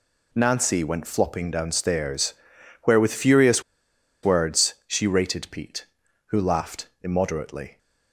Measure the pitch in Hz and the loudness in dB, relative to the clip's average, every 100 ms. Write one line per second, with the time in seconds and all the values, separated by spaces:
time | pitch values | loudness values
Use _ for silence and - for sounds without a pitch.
0 | _ _ _ 113 120 123 - 92 78 82 | _ _ _ 0 2 2 0 -2 -2 -4
1 | - - 92 92 87 82 82 - - 82 | -4 -2 -2 -2 -6 -4 -4 -4 -2 -2
2 | 71 69 - - _ - - - - 110 | -4 -6 -6 -8 _ -20 -20 -4 2 4
3 | 110 - 135 135 127 113 - _ _ _ | 4 2 4 6 6 4 -4 _ _ _
4 | _ _ 98 90 80 78 - - _ - | _ _ 0 2 0 0 -2 -4 _ -2
5 | 104 92 92 87 - - 71 - - _ | 2 2 0 -6 -8 -14 -12 -14 -18 _
6 | _ _ _ 107 90 82 - - - _ | _ _ _ -2 0 0 -2 -14 -18 _
7 | 92 90 95 78 - 71 69 _ _ _ | -4 -2 -2 -4 -8 -12 -14 _ _ _
8 | _ | _